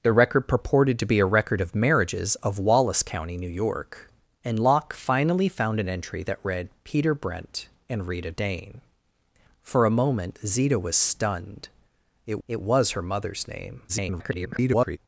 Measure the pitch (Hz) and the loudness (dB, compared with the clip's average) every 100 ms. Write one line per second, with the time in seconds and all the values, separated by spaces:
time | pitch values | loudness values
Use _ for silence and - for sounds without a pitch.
0 | 117 110 120 139 - 123 - 139 135 120 | 4 6 6 4 2 -2 2 4 4 2
1 | 113 107 95 107 - 95 87 101 123 151 | 2 4 6 4 2 -2 -2 0 2 2
2 | 90 90 95 - - 101 98 120 123 98 | 2 -2 -2 -2 -2 0 4 4 4 0
3 | - 90 80 87 90 87 107 - - - | -2 -4 -6 -6 -6 -2 -2 -4 -10 -16
4 | - _ _ _ 123 110 120 143 - - | -20 _ _ _ -4 2 4 4 0 -8
5 | - 131 156 180 190 - 110 107 95 92 | -2 2 2 2 0 0 -2 0 -2 -4
6 | - 85 85 - 98 90 90 _ - 151 | -6 -8 -6 -4 -4 -4 -6 _ -4 0
7 | 156 143 92 85 - - - _ _ 117 | 2 0 -4 -8 -10 -12 -14 _ _ -6
8 | 90 87 82 85 101 92 - - _ _ | -4 -4 -6 -4 -4 -4 -10 -20 _ _
9 | _ _ _ _ _ _ - 131 113 113 | _ _ _ _ _ _ -2 2 4 4
10 | 139 120 90 - 107 120 139 120 90 - | 2 0 -4 -8 -2 0 2 0 2 2
11 | - - 107 90 98 101 - _ _ _ | 0 0 -2 -2 -8 -16 -18 _ _ _
12 | _ _ - 107 - 113 95 131 117 - | _ _ -10 -10 -6 -6 2 2 2 -2
13 | 90 101 95 92 - - 92 - - 104 | -4 -6 -6 -8 -10 -10 -12 -16 -6 -4
14 | 95 90 - 90 92 - 127 117 - 78 | -4 -6 -6 -6 -6 -2 2 2 0 -4